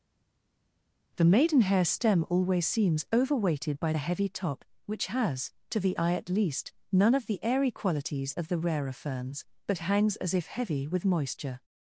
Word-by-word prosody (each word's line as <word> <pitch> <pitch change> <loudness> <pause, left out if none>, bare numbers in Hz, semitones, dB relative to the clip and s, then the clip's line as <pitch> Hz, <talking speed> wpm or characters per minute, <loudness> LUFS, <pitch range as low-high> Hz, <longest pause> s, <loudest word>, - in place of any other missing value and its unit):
The 170 - +3
Maidenhair 200 - +5
stem 180 0 +2
always 180 -1 +1
seems 170 -8 +1
overweighted 200 - +1
by 160 +1 -1
the 155 - 0
heavy 175 +7 -1
top, 175 -7 -5 0.2
which 215 +1 -3
has, 200 - -2 0.2
to 220 - 0
the 190 -1 -1
eye 170 +1 +1
at 180 - -4
least, 185 -6 -1 0.2
none 205 +7 +6
of 275 -4 0
the 210 -4 -4
airy 260 +3 +2
qualities 145 -8 -3
of 170 -2 -5
the 175 - 0
rarer 150 -5 -1
Ferns, 130 0 -6 0.2
but 200 -4 -1
hangs 200 +4 +2
as 185 0 -2
if 180 -3 0
heavy 155 - -3
with 185 +4 -2
moisture. 140 -6 -2
180 Hz, 165 wpm, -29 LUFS, 155-205 Hz, 0.2 s, none